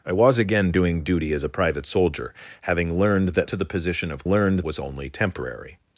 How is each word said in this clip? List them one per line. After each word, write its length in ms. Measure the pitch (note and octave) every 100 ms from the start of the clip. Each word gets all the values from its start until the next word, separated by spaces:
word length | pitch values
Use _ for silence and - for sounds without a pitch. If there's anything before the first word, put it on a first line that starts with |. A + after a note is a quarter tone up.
I 80 | -
was 260 | F#2 B2 A#2+
again 320 | G2+ G#2+ F#2
doing 320 | F#2 F2+ E2
duty 280 | D2+ F2 D#2
as 100 | D2
a 60 | C#2+
private 360 | - F2 C#2+
soldier, 480 | C#2 G2 F2+ C#2+ A#1+ - - -
having 360 | - F2 E2+ E2+
learned 320 | G#2 G2 F#2+
that 220 | E2+ -
to 100 | F#2
the 80 |
position 460 | F#2 F#2+ F2 E2+ E2+
of 140 | C#2+ F2+
learned 320 | G#2 G2 F#2+
was 180 | D#2 D2+
only 300 | C#2 C#2 C#2
temporary. 720 | - G2 - B1+ A#1 - - _